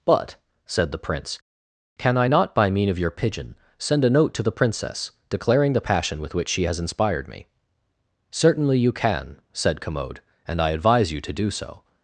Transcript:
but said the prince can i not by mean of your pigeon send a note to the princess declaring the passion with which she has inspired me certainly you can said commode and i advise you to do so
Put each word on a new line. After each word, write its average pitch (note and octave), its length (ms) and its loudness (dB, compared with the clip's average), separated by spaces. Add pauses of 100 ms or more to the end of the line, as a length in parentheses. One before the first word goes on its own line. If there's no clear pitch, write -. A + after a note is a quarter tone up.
but - 320 2 (300)
said E2 260 -2
the D#2 60 -8
prince - 420 -6 (600)
can B2 180 2
i B2 100 2
not E3 300 2
by G#2 140 4
mean G2 180 2
of F2 100 0
your F2 120 -2
pigeon C#2 460 -6 (220)
send D3 280 0
a A#2+ 40 4
note D3 260 4
to - 60 -2
the G#2+ 100 0
princess - 600 -2 (160)
declaring C#3 460 2
the A#2+ 80 2
passion E2 400 0
with D2+ 120 -8
which E2+ 140 -2
she - 160 -2
has E2 160 -2
inspired E2+ 480 -2
me G1+ 200 -16 (840)
certainly D3 480 2
you A#2+ 140 4
can C#2 480 -4 (100)
said D#2+ 300 -2
commode C#2 400 -8 (260)
and E2 140 -2
i D#2+ 80 2
advise F#2 420 2
you D2 80 -6
to - 140 -10
do G2+ 160 -2
so - 340 -10 (200)